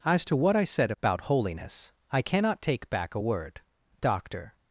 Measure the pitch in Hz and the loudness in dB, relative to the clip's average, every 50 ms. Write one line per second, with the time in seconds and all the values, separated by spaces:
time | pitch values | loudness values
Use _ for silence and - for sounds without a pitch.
0 | - 156 175 175 - - 151 131 151 190 208 214 196 - - - 127 104 107 _ | 2 2 2 2 2 2 2 2 4 4 4 2 2 0 2 0 2 0 0 _
1 | - 107 92 87 - - 143 135 110 95 82 85 90 95 - - - - _ _ | 0 0 0 0 0 0 2 2 2 0 -4 -6 -8 -8 -8 -8 -8 -10 _ _
2 | _ _ - 135 - - - 196 208 220 202 - - 165 135 - - _ - 95 | _ _ -2 -2 0 2 0 2 2 2 0 0 -2 -2 -2 -2 -4 _ -4 -4
3 | 85 - - 107 104 117 110 87 80 - _ - _ _ _ _ _ _ _ _ | -4 -4 -4 -4 -2 -2 -2 -2 -4 -8 _ -18 _ _ _ _ _ _ _ _
4 | - 131 104 - - - - 90 82 - _ _ _ _ | 0 0 0 0 -4 -8 -10 -10 -10 -12 _ _ _ _